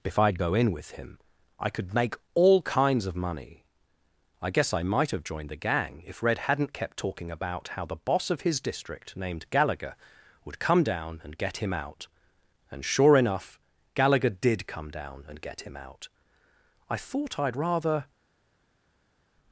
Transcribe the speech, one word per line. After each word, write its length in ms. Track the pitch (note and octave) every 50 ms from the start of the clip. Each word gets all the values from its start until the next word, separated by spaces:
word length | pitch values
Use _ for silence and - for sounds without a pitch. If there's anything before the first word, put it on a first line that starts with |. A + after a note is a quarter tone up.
| _
If 140 | G2 -
I'd 220 | - G#2+ G#2+ F#2+
go 180 | E2+ F2+ E2+ F2+
in 160 | A2+ B2 A2
with 220 | E2+ C#2+ - -
him, 260 | - - C2 - - _ _ _ _ _ _ _ _ -
I 120 | - G#2+
could 240 | - - G2+ F2+ G#2
make 220 | A#2+ B2 A#2 - - _ _ _
all 280 | E3+ F3 F#3+ F#3+ F#3
kinds 420 | - - - C3+ C3+ C#3 C3+ A#2+ F#2+
of 120 | F#2+ E2+
money. 480 | F2+ F2+ F2 E2 C#2+ B1+ - - - _ _ _ _ _ _ _ _ _ _ _ _ _ _ _ _
I 100 | - F#2
guess 220 | F#2 D3+ C#3+ -
I 120 | - E2+ E2+
might 260 | F#2 G2+ B2 D3+ -
have 140 | - F2+ D2+
joined 240 | - D#2+ D#2 D2+ D2+
the 80 | D#2
gang 460 | D2+ - G#2+ C3 C#3+ F#2 C#2 - - -
if 160 | - - -
Red 160 | A#2 A#2 A#2 -
hadn't 340 | - - C#3+ C#3 C#3+ C3+
kept 240 | - - - - _
talking 340 | - - G2 - - E2+ E2+
about 380 | E2 D#2+ F#2+ F2+ F2+ F2 - -
how 160 | - - F2
the 120 | D#2+ E2
boss 340 | D#2+ _ B2 D3 F#3 - -
of 120 | F3 -
his 180 | - E3+ D#3 C3
district 580 | - A#2+ - - - - - - - - -
named 300 | F#2+ F#2+ F2+ F2 D#2 - _
Gallagher 460 | - C#3 D3+ C3 F2 - - C#2 - _ - - - - - - _ _ _
would 140 | D3 - -
come 240 | - - E3+ F3+
down 380 | D3+ A2 F#2 E2+ D#2+ D#2+ E2 E2+
and 160 | - D2 D2+ -
get 200 | G2+ F#2+ - -
him 140 | A2 G2
out, 360 | F#2 D#2+ D2 D2 - _ - _ _ _ _ _ _ _ _ _ _ _ _ _
and 140 | - C#2 C#2
sure 320 | - - - C3+ D3+ D3
enough 420 | C3+ B2 G#2+ F#2+ F#2+ - - - _ _ _ _ _ _ _ _
Gallagher 340 | - C3 C#3 C#3+ B2+ C3 A#2+
did 380 | G2 F2+ - B2 A2+ F#2+ -
come 240 | - - E2 D#2 D2+
down 340 | D2 D#2 D2 C#2 C2+ C2+ C#2
and 140 | D2 D2+ C#2+
get 220 | - C#2+ - -
him 140 | - - C#2+
out. 320 | C#2+ C2+ C2 C2+ _ - - _ _ _ _ _ _ _ _ _ _ _ _ _ _ _ _
I 80 | A2
thought 420 | A#2 - - - C#4 D4 C#4 - -
I'd 180 | C#3+ C3 A#2+
rather 520 | B2+ D#3 F3 F3 E3 D#3 D#3+ D#3 D3+ C#3 _ _ _ _ _ _ _ _ _ _ _ _ _ _ _ _ _ _ _ _ _ _ _ _ _ _ _ _ _